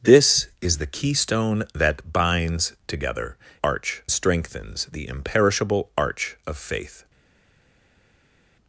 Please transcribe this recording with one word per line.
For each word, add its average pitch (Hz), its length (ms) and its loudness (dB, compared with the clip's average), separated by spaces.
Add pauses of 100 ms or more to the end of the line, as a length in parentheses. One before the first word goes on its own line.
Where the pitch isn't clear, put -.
This 135 440 8 (140)
is 85 180 -2
the 78 80 -4
keystone 110 760 -2 (100)
that 78 360 -2
binds 85 640 0 (120)
together 58 500 -8 (260)
arch - 480 -4
strengthens 76 760 -4
the 78 200 -10
imperishable 101 880 0
arch - 480 -4
of 78 120 -8
faith. - 480 -10 (1600)